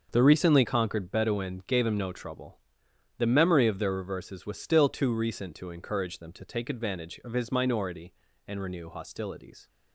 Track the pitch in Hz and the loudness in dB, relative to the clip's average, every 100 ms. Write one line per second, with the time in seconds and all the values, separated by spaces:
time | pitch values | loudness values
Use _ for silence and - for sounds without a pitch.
0 | _ 123 135 156 170 143 123 120 113 107 | _ 6 6 8 6 6 4 2 0 -2
1 | 92 110 110 101 92 92 - 123 113 104 | -2 0 0 0 -2 -6 -2 0 2 0
2 | 95 90 85 80 76 - _ _ _ _ | -2 -6 -10 -10 -14 -18 _ _ _ _
3 | _ _ 117 131 175 160 117 98 101 95 | _ _ 2 4 4 4 4 2 -2 -2
4 | 92 92 - 95 - 98 - 160 143 - | -4 -6 -6 -10 -8 -10 2 4 4 2
5 | 131 113 113 - 92 - 90 85 - 104 | 0 2 -2 -4 -10 -8 -10 -10 -4 -2
6 | 90 - 82 - - 117 120 123 110 90 | -2 -6 -14 -14 -8 -6 -6 -4 -4 -4
7 | 82 - 120 120 117 127 127 117 95 85 | -8 -12 -4 -4 -2 0 2 0 -2 -6
8 | 87 _ _ _ - 101 95 90 82 82 | -14 _ _ _ -10 -6 -6 -6 -8 -10
9 | 80 - 104 82 - - - _ _ | -12 -8 -8 -8 -14 -20 -20 _ _